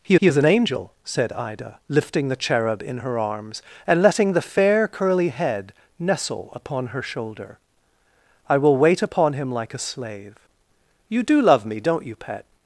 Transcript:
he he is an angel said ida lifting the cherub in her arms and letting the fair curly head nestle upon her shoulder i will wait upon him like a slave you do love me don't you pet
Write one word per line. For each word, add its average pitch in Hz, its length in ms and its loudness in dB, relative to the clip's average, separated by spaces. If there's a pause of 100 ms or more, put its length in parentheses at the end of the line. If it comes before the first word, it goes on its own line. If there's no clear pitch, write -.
he 196 140 2
he 180 140 6
is 151 100 6
an 143 80 4
angel 156 480 2 (120)
said - 280 -2
ida 110 460 -10 (100)
lifting 147 400 0
the 131 80 -2
cherub 113 460 -2
in 127 160 -8
her 120 200 -6
arms 107 440 -6 (240)
and 170 160 2
letting 196 300 4
the 175 100 0
fair 208 440 2
curly 185 440 0
head 113 420 -6 (260)
nestle 156 560 -4
upon 127 340 -8
her 127 140 -8
shoulder 107 560 -12 (880)
i 143 100 2
will 143 180 6
wait 151 260 4
upon 160 320 0
him 135 180 -6
like 113 220 -6
a - 40 -10
slave 104 600 -12 (680)
you 233 140 -2
do 302 180 4
love 147 240 6
me 110 160 -6
don't 165 260 -2
you 113 80 -12
pet - 320 -12 (200)